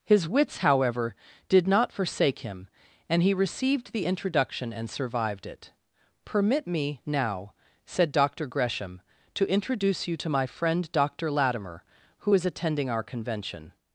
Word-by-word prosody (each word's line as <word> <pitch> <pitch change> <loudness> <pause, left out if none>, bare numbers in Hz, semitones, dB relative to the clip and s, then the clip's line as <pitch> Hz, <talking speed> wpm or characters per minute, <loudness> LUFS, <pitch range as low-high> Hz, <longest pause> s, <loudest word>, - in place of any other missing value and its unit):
His 210 -6 +5
wits, 280 - +2
however, 120 -5 +2 0.3
did 190 -1 +6
not 205 +5 +4
forsake 170 -7 0
him, 95 -4 -10 0.4
and 170 +1 +3
he 195 +2 +4
received 245 - 0
the 220 -5 -2
introduction 160 -10 -1
and 115 0 -6
survived 115 -6 -3
it. - - -13 0.5
"Permit 215 +7 +1
me, 145 -5 -2
now," 115 -10 -2 0.3
said 170 -5 +1
Doctor 145 +1 +2
Gresham, 105 -8 -3 0.3
"to 195 - +1
introduce 200 -1 0
you 170 -1 -2
to 160 +1 -5
my 135 -3 +2
friend, 165 +5 -1
Doctor 155 +1 0
Latimer, 120 - -1 0.4
who 205 -1 +4
is 185 -2 +4
attending 155 -6 -1
our 115 -2 -1
convention. 110 -9 -7
150 Hz, 145 wpm, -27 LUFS, 120-190 Hz, 0.5 s, did